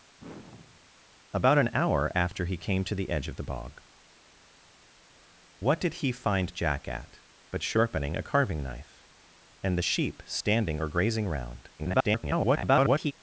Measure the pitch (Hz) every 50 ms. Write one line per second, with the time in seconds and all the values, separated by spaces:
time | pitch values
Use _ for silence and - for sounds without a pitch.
0 | _ - - - - - - - - - - - - - - - - - - -
1 | - - - - - - - 98 85 127 147 147 131 - - 127 165 170 87 73
2 | 73 - - 90 87 85 - - 90 85 95 85 - - 95 95 92 - 104 92
3 | 95 - 80 76 73 76 69 - 73 67 69 60 57 67 - - - - - -
4 | - - - - - - - - - - - - - - - - - - - -
5 | - - - - - - - - - - - - 120 123 160 160 - 165 - -
6 | - 131 123 - - 110 98 95 90 85 - - 90 78 71 67 - - 62 58
7 | - - - - - - - - - - - 85 - - - 110 117 113 - 78
8 | 71 71 82 87 - - - 143 135 101 85 78 67 65 60 58 67 - - -
9 | - - - - - - - - - - - - - 95 90 87 85 - - -
10 | 156 92 - - - - - - - 104 107 117 104 82 78 76 80 78 78 87
11 | 92 113 110 113 107 95 78 69 60 58 58 60 - - - - 76 85 95 131
12 | - 104 107 - - - 156 170 107 107 143 - - 180 135 143 139 113 135 156
13 | - 147 - -